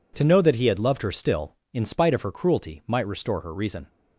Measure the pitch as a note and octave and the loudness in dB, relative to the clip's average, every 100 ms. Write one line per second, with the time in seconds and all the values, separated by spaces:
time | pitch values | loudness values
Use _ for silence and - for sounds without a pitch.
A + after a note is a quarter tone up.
0 | _ - D3 F#3 E3 A#2 B2 G2+ A#2 C3+ | _ 0 4 6 6 4 2 2 0 0
1 | G#2 - - E2+ D2 _ _ B2 G#2+ - | -4 -2 -2 -2 -4 _ _ -4 -4 2
2 | E3+ B2+ G2+ - F3+ D3 - D2+ - A#2+ | 2 2 -4 -2 0 0 -2 -14 -4 -2
3 | G2+ F#2+ - F#2 E2 E2+ G#2 F2+ C#2+ _ | -2 -6 -4 -4 -4 -6 -6 -6 -14 _
4 | _ | _